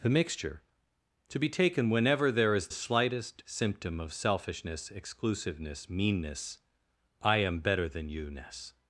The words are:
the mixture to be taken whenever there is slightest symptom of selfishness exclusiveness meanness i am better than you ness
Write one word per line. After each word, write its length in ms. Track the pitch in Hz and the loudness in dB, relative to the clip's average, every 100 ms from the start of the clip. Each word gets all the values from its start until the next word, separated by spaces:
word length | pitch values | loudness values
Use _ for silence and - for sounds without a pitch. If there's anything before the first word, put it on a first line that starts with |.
the 80 | 120 | 4
mixture 540 | 147 165 - 76 73 _ _ _ _ _ _ _ | 4 2 -4 -8 -8 _ _ _ _ _ _ _
to 80 | 139 | -2
be 100 | 151 | -2
taken 440 | - 180 175 117 | 2 2 4 4
whenever 400 | 113 120 143 143 | 4 4 4 4
there 240 | 117 110 | 4 4
is 140 | 104 87 | 4 0
slightest 760 | - - 117 123 123 113 - - | -10 0 2 2 -2 -8 -14 -14
symptom 540 | - 110 98 90 82 | -2 -2 -2 -6 -6
of 120 | 80 | -6
selfishness 800 | - 110 95 - 90 110 - - | -2 0 0 -2 -8 -6 -8 -8
exclusiveness 1000 | 101 - - 113 101 92 78 76 71 - | -12 -14 -2 -2 0 -4 -6 -8 -8 -6
meanness 720 | 90 104 98 78 71 - - _ _ _ _ _ _ | 0 2 2 -2 -6 -10 -14 _ _ _ _ _ _
i 160 | 107 107 | 2 4
am 220 | 98 85 | 2 0
better 280 | 80 95 82 | 0 0 0
than 220 | 82 76 | -4 -6
you 200 | 78 73 | -8 -8
ness 440 | 69 - - - _ | -10 -14 -16 -16 _